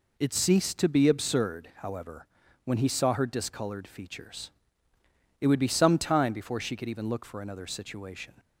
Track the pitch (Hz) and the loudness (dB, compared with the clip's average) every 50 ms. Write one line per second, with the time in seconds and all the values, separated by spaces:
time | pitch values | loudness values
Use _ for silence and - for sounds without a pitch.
0 | _ _ _ _ 143 139 - - - - 185 196 - - - - - 165 143 143 | _ _ _ _ -4 -2 0 0 4 4 4 4 4 0 -2 0 0 4 4 6
1 | 139 147 147 143 - - - 131 113 95 80 85 80 - _ - - 98 98 90 | 6 6 6 4 0 0 0 0 0 0 -4 -10 -14 -18 _ -12 -10 -8 -8 -8
2 | 85 85 78 73 - _ _ _ _ _ _ _ _ 127 127 110 127 131 - - | -10 -12 -16 -18 -18 _ _ _ _ _ _ _ _ -2 0 2 2 0 2 2
3 | 139 127 120 120 135 120 - 120 - - - - 110 101 104 98 95 - - - | 2 2 2 0 -2 -2 -2 -6 -6 -6 -8 -8 -10 -8 -8 -10 -12 -14 -16 -16
4 | 98 92 - - - - - - - - _ _ _ _ _ _ _ _ _ _ | -14 -14 -14 -16 -16 -16 -16 -16 -16 -16 _ _ _ _ _ _ _ _ _ _
5 | _ _ _ _ _ _ _ _ 135 139 143 131 135 123 - - 165 160 170 160 | _ _ _ _ _ _ _ _ 4 4 4 4 2 0 4 6 6 6 6 4
6 | - - 160 151 139 117 107 107 - - 123 113 - - 127 107 - 117 113 110 | 2 2 2 2 2 2 -2 -6 -6 -6 -6 -6 -4 -6 -8 -6 -6 -8 -6 -6
7 | 107 107 117 113 - - - 104 101 101 98 92 90 85 - - 104 - - 104 | -4 -4 -4 -6 -6 -12 -12 -10 -10 -10 -10 -10 -10 -10 -10 -10 -10 -12 -12 -12
8 | 98 95 92 - - - _ - _ _ _ _ | -12 -12 -12 -14 -16 -16 _ -20 _ _ _ _